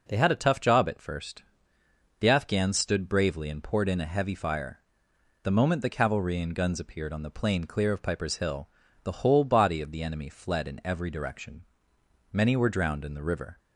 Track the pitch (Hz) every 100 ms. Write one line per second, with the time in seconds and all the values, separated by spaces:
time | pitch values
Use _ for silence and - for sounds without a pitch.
0 | - 104 165 147 139 135 - 123 80 -
1 | - 73 - - _ _ _ _ _ _
2 | _ _ 107 139 - 98 95 98 - 101
3 | 90 98 98 82 76 76 - 107 98 90
4 | 78 95 98 92 82 78 65 - _ _
5 | _ _ _ _ 95 98 143 165 123 -
6 | 113 104 90 87 85 82 90 82 78 -
7 | 78 78 76 - 110 92 82 - 104 101
8 | - 85 78 - 87 71 71 _ _ _
9 | - - 123 143 139 120 98 80 73 80
10 | 80 78 69 - - 82 71 69 90 87
11 | 87 78 67 - - 73 - _ _ _
12 | _ _ _ 98 113 131 120 98 82 73
13 | 73 73 76 82 - - _